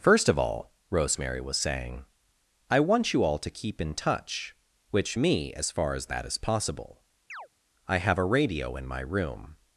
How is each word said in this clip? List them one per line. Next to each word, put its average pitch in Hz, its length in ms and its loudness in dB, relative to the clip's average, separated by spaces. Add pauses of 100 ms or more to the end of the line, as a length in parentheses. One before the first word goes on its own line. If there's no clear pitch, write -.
"First 208 280 6
of 76 100 4
all," 55 340 -2 (160)
Rosemary 69 520 0
was 67 160 -4
saying, 64 480 -4 (680)
"I 127 80 6
want 214 340 2
you 123 100 4
all 76 140 4
to - 140 -6
keep - 280 -8
in 78 140 -2
touch - 600 -4 (340)
which - 260 2
me 113 400 2
as - 180 -4
far 71 220 0
as 65 120 -4
that 62 200 -6
is - 120 -6
possible. - 640 -4 (840)
I 92 120 2
have 92 180 2
a 92 80 2
radio 92 500 0
in 65 120 -6
my 65 140 -6
room. 71 560 -4 (200)